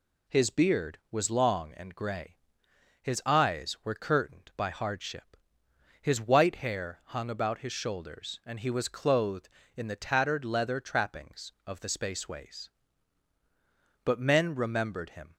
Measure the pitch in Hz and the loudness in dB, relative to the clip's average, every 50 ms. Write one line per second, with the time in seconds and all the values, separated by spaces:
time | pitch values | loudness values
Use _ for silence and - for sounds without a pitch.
0 | _ _ _ _ _ _ - 139 123 113 _ - 160 190 170 104 82 78 - _ | _ _ _ _ _ _ 4 4 4 4 _ 4 4 6 4 0 -2 -6 -12 _
1 | _ _ - 110 101 - 113 123 131 123 101 87 80 78 - - 92 95 87 - | _ _ -4 -4 -2 0 2 4 4 4 4 2 -4 -8 -12 -12 -14 -14 -10 -6
2 | 104 104 98 90 78 - - _ _ _ _ _ _ _ _ _ _ _ _ _ | -4 -4 -4 -4 -8 -12 -16 _ _ _ _ _ _ _ _ _ _ _ _ _
3 | _ 135 127 - - 131 143 156 147 107 85 73 71 - - - _ 110 107 - | _ -4 -4 -2 2 4 4 6 4 4 0 -2 -6 -8 -10 -8 _ -6 -6 -6
4 | - - 156 143 117 - - - _ - _ - 104 95 87 - 113 104 104 95 | 0 2 2 2 2 -2 -10 -20 _ -14 _ -4 -4 -4 -2 -4 -4 -4 -4 -6
5 | - - - - _ _ - _ _ _ _ _ _ _ _ _ _ _ _ _ | -8 -10 -10 -12 _ _ -20 _ _ _ _ _ _ _ _ _ _ _ _ _
6 | _ 151 139 117 110 107 127 143 165 180 - - - 123 104 95 90 85 87 _ | _ 0 0 0 4 6 8 8 8 6 2 -2 -6 -6 -4 -4 -6 -8 -10 _
7 | _ - - 123 117 117 113 104 113 107 113 - - 123 - - - 123 101 90 | _ -8 -6 -6 -6 -6 -2 -2 -2 -2 -2 -4 -6 -8 -8 -4 -4 -4 -4 -4
8 | 82 76 76 - - - - - _ 113 117 110 101 127 120 123 120 - - - | -8 -10 -14 -12 -10 -12 -12 -12 _ -12 -10 -4 -4 -2 -2 -2 -2 -4 -8 -2
9 | - 151 135 123 110 101 98 92 _ - _ - _ _ _ - 117 107 104 _ | 4 4 4 6 4 2 -2 -6 _ -18 _ -20 _ _ _ -8 -6 -6 -6 _
10 | - - 135 131 135 147 151 147 135 113 113 117 117 117 127 135 - - - 123 | -4 0 2 2 2 2 0 -2 -2 0 0 0 0 0 -2 -6 -6 -2 0 0
11 | 104 101 - - 71 76 - - - - _ _ _ - 98 - - 98 - - | 0 0 -6 -14 -16 -16 -16 -16 -16 -16 _ _ _ -10 -10 -8 -6 -8 -4 -4
12 | - 98 95 - - - 87 73 - - - - - - _ _ _ _ _ _ | -4 -4 -4 -6 -8 -8 -10 -12 -12 -14 -16 -16 -16 -16 _ _ _ _ _ _
13 | _ _ _ _ _ _ _ _ _ _ _ _ _ _ _ _ _ _ _ _ | _ _ _ _ _ _ _ _ _ _ _ _ _ _ _ _ _ _ _ _
14 | _ - 120 120 127 135 143 156 170 175 151 123 120 113 113 113 113 110 92 92 | _ 0 0 2 4 4 4 6 4 2 0 -2 -2 0 2 0 0 0 -4 -6
15 | 85 - - 76 76 80 85 | -8 -8 -10 -16 -16 -16 -18